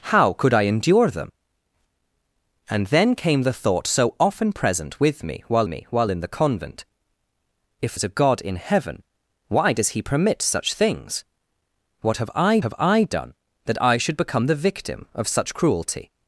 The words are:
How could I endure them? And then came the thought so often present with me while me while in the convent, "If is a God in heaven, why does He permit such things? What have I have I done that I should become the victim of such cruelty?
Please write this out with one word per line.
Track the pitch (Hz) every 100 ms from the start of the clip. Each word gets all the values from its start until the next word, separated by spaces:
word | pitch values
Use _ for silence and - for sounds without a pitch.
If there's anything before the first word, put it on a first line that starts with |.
How | - 214 117
could | 90 135
I | 113
endure | 101 110 151 208 214
them? | 82 - _ _ _ _ _ _ _ _ _ _ _ _ _ -
And | 107 98
then | 151 226
came | 247 170 143
the | 131
thought | 120 110 90 -
so | - 120 _
often | - - 220
present | - 110 87 73 -
with | 151 143
me | 80 65 _
while | 117 104
me | 80 -
while | 117 113
in | 87
the | 87
convent, | - 151 104 73 - - _ _ _ _ _ _ _ _ _
"If | 120
is | -
a | 101
God | - 143 120
in | 95
heaven, | 92 - 202 - 67 _ _ _ _ _
why | 113 180
does | 113 104
He | 110
permit | - 139 208 -
such | - - -
things? | - 214 82 - - _ _ _ _ _ _ _ _
What | 110 110
have | 113
I | - 185 220
have | 117 -
I | 170 220
done | 208 80 64 - _ _ -
that | 113
I | 123 120
should | - 156
become | 170 123 127
the |
victim | 151 185 196 - - -
of | - 113
such | - -
cruelty? | - 165 87 80 - - _